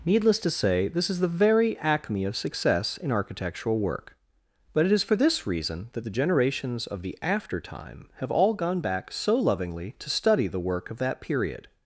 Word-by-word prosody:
Needless 215 +4 +4
to 175 - 0
say, 95 - +2
this 175 - 0
is 185 - -3
the 180 - +3
very 220 +6 +4
acme 150 -11 0
of 100 - -4
success - - 0
in - - -4
architectural 110 -1 -2
work, 100 -3 -4 0.6
but 155 - +4
it 185 - +2
is 210 -2 +5
for 215 - +2
this 310 +8 +3
reason 85 +3 -4
that 115 - -6
the 115 - -6
generations 130 - 0
of 100 -3 -8
the 95 - -7
after 200 +5 -2
time - - -14
have - - -6
all 215 +4 +4
gone 180 -1 -1
back 95 - -3
so 215 - +1
lovingly 90 - -1
to 150 - -10
study 215 +8 +3
the 95 - -5
work 90 0 -3
of 115 - -9
that 130 +1 -2
period. - - -3
140 Hz, 195 wpm, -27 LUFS, -, 0.6 s, is